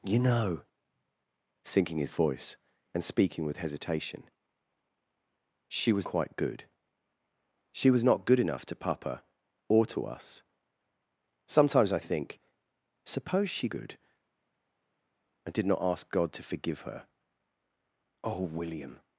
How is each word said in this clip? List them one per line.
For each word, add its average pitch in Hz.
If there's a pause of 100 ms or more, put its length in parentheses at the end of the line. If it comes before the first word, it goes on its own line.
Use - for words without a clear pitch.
"You 107
know" 113 (1000)
sinking 85
his 71
voice, - (340)
and 87
speaking 87
with 73
hesitation 80 (1400)
"she -
was 98
quite -
good; 62 (1040)
she -
was 123
not 98
good 123
enough 78
to 85
papa 71 (460)
or 110
to -
us. - (1040)
Sometimes 135
I 87
think, - (640)
suppose 190
she -
good, - (1500)
and 87
did 95
not 92
ask -
God 85
to -
forgive 80
her!" - (1200)
"Oh, 107
William!" 80 (180)